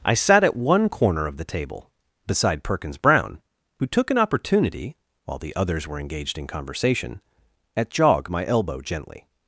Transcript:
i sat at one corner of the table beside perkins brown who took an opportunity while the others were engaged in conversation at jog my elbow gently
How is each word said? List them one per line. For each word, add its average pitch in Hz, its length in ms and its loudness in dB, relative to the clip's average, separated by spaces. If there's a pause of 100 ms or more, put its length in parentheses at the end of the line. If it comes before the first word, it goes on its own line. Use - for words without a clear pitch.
i 110 100 2
sat 202 300 6
at 175 120 2
one 180 340 2
corner 82 380 2
of 71 100 -8
the 80 80 -6
table 69 440 -8 (380)
beside 90 360 0
perkins 80 340 -6
brown - 420 2 (400)
who 131 60 0
took 247 240 0
an 262 80 0
opportunity 160 800 0 (300)
while 67 120 -8
the - 180 -10
others 82 320 -2
were 73 120 -8
engaged 71 380 -8
in 76 100 -8
conversation 76 760 -4 (540)
at 113 140 -2
jog 101 420 4
my 87 160 -2
elbow 85 360 0
gently 69 440 -8 (220)